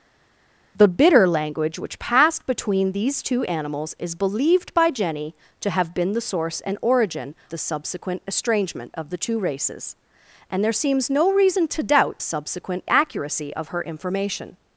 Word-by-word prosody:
The 210 Hz, -1 st, +9 dB
bitter 245 Hz, -, +7 dB
language 155 Hz, -1 st, -1 dB
which -, -, -8 dB
passed 300 Hz, +7 st, +4 dB
between 195 Hz, -6 st, 0 dB
these 235 Hz, +8 st, -1 dB
two 250 Hz, -1 st, -1 dB
animals 155 Hz, -2 st, -4 dB
is 175 Hz, -1 st, -5 dB
believed 240 Hz, -, +1 dB
by 330 Hz, -1 st, +5 dB
Jenny 160 Hz, -, -4 dB, 0.3 s
to 205 Hz, -, 0 dB
have 180 Hz, -2 st, -1 dB
been 180 Hz, +2 st, 0 dB
the 230 Hz, -, -1 dB
source 165 Hz, -6 st, -3 dB
and 195 Hz, 0 st, -4 dB
origin 210 Hz, -, +1 dB, 0.2 s
the 165 Hz, -, -8 dB
subsequent 180 Hz, +4 st, -5 dB
estrangement 200 Hz, -1 st, -1 dB
of 160 Hz, 0 st, -8 dB
the 180 Hz, -, -5 dB
two 225 Hz, +5 st, -1 dB
races, 145 Hz, -8 st, -3 dB, 0.5 s
and 190 Hz, +3 st, -1 dB
there 225 Hz, -, +2 dB
seems 270 Hz, +2 st, +1 dB
no 310 Hz, +7 st, +4 dB
reason 380 Hz, -3 st, +3 dB
to 310 Hz, 0 st, -3 dB
doubt 285 Hz, 0 st, +3 dB
subsequent 180 Hz, +4 st, -5 dB
accuracy 150 Hz, -, +1 dB
of 160 Hz, -1 st, -7 dB
her 175 Hz, 0 st, -3 dB
information. 185 Hz, +4 st, -5 dB
190 Hz, 160 wpm, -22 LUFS, 165-250 Hz, 0.5 s, The